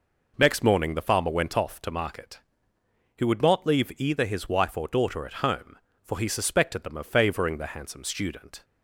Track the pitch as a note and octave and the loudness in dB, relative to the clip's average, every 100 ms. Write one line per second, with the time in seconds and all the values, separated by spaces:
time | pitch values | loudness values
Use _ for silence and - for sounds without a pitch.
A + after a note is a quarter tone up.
0 | _ _ _ - C#3+ - A2+ F#2+ D#2+ D#2+ | _ _ _ 4 4 6 4 4 2 -2
1 | - G2+ E2+ E2 E2 - F#2 - - E2 | 2 2 2 -2 0 0 -2 -8 -8 -6
2 | D#2+ - - - _ _ _ _ _ _ | -8 -10 -18 -20 _ _ _ _ _ _
3 | _ _ A#2+ A2 D3+ F#3 D#3 C#3+ A#2+ - | _ _ 0 4 4 4 2 0 0 -4
4 | C#3 D3 A2 G2 - F#2 F#2 - D#2 B2+ | -2 0 -2 -4 -2 0 0 -2 -2 0
5 | A2+ E2 C2+ - C3+ F2+ - - _ _ | 0 -4 -10 -4 -2 -2 -8 -20 _ _
6 | - F2 G#2+ - - - - F#2 - D#2 | -8 -4 -4 -2 0 0 0 -4 -8 -10
7 | D2 A#2+ A2 F#2+ E2+ D2+ D2+ D#2 C#2+ - | 0 2 4 2 -2 -2 -8 -10 -14 -10
8 | - - G2 - G#2 - _ _ | -10 -4 -6 -6 -16 -20 _ _